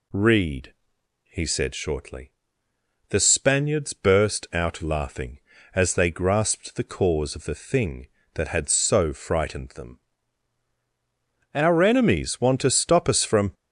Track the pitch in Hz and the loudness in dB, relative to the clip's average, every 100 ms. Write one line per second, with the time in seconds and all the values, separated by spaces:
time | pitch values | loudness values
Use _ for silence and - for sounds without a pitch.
0 | _ 98 107 113 85 65 - _ _ _ | _ 0 4 4 2 -6 -12 _ _ _
1 | _ _ _ - 80 - 65 - - 69 | _ _ _ -8 -6 -4 -4 -6 -8 -8
2 | - 65 - _ _ _ _ _ _ _ | -8 -18 -18 _ _ _ _ _ _ _
3 | _ 101 - - 135 139 147 151 143 - | _ 0 2 4 2 2 0 -4 -6 -2
4 | 98 95 104 - - 85 85 - 80 76 | 4 4 4 -2 -6 -4 -4 -4 -4 -4
5 | 69 - 64 69 _ - - 95 92 - | -4 -8 -10 -12 _ -20 -6 -2 0 0
6 | 87 - 92 104 107 - - - 117 - | -2 0 0 0 0 -6 -8 -10 -10 -2
7 | 92 78 76 - - 73 - 135 95 65 | 0 0 -4 -8 -10 -10 -4 -4 -4 -8
8 | 64 _ _ - 82 85 78 - - 113 | -16 _ _ -8 -4 -4 -2 -2 2 2
9 | 80 71 - 82 73 71 65 - 62 62 | 0 -4 -4 -2 -2 -8 -12 -14 -18 -20
10 | _ _ _ _ _ _ _ _ _ _ | _ _ _ _ _ _ _ _ _ _
11 | _ _ _ _ _ 139 160 165 190 262 | _ _ _ _ _ -2 2 4 4 4
12 | 214 85 65 - 127 131 135 - - 175 | 4 2 -2 0 0 2 2 0 2 2
13 | - - - 107 101 - _ | 2 -2 2 2 0 -6 _